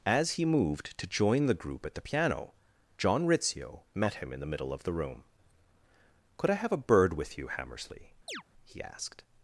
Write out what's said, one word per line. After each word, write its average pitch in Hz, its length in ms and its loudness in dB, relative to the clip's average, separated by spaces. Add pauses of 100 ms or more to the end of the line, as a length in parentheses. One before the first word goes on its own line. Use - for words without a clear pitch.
As 135 260 2
he 170 140 0
moved 98 520 2
to - 100 -8
join 113 380 4
the 123 80 4
group 71 320 -6
at 78 100 -8
the 90 60 -8
piano - 540 -2 (440)
John 123 280 4
Rizzio - 560 0 (120)
met 101 220 0
him 64 160 -8
in 65 80 -8
the 71 60 -4
middle 67 260 -4
of 71 120 -8
the 90 80 -2
room. 71 320 -4 (1120)
"Could 175 120 0
I 202 40 2
have 214 180 -2
a 180 60 0
bird 95 360 6
with 73 240 -6
you, 67 100 -8
Hammersley?" - 680 -10 (500)
he - 180 -14
asked. - 420 -12 (200)